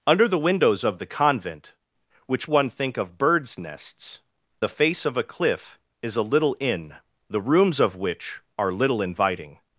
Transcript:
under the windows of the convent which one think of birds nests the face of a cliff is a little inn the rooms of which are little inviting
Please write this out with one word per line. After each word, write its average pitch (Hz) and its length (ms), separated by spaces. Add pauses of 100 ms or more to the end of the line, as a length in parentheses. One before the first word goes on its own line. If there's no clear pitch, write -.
under 185 200
the 180 120
windows 147 440
of 101 140
the 92 80
convent 98 680 (520)
which 131 240
one 143 200
think 127 300
of 90 200
birds 147 400
nests - 640 (400)
the 107 80
face - 380
of 127 100
a 123 80
cliff - 540 (240)
is 113 140
a 117 60
little 135 380
inn 87 340 (360)
the 104 100
rooms 147 400
of 98 160
which - 460 (160)
are 98 140
little 117 300
inviting 90 580 (180)